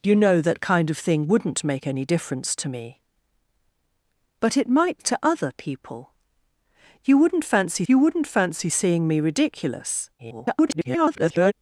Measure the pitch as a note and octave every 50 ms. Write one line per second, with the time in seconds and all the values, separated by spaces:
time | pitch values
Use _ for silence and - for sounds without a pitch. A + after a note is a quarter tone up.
0 | - G3 G#3 G#3 G#3+ G3 F3+ E3+ D3 E3+ - - - - F#3 E3+ D#3+ D3+ D#3 -
1 | - F#3 E3 D3+ D3+ D3 G#3 A3+ - E3 B2+ - - D3 C#3 C3+ - C#3+ C3 C3
2 | C3+ - F3 E3 - - C#3+ B2+ C3+ - - - - C#3+ B2+ A#2+ A#2 A#2 - _
3 | _ _ _ _ _ _ _ _ _ _ _ _ _ _ _ _ _ _ _ _
4 | _ _ _ _ _ _ _ _ - A3+ - C#4 - - B3 D4 E4+ F4 - _
5 | - - B3 - - D4+ E4+ - E3+ C3 - - - D3+ C3+ - - - B2 A#2
6 | C3 _ _ _ _ _ _ _ _ _ _ _ _ _ _ _ _ - _ _
7 | _ - C4+ C#4 D#4+ F4 - E4+ - - - G3+ F#3+ E3+ - - F3+ - B3+ C4
8 | C#4+ D#4+ - E4+ D4 - - A3 F#3 F3+ F3 - - E3+ - - - F#3 E3+ E3+
9 | E3 D#3+ D#3 D#3 D3+ D#3+ D3 - D#4 - - - - C#3 A#2 - - - - -
10 | - _ _ _ B2 A2+ A#2+ A2 - - - - D#4+ D#4+ - D3+ - - B3+ E4+
11 | D#4+ D#4+ - - - E3 - E3+ F3+ G3 - _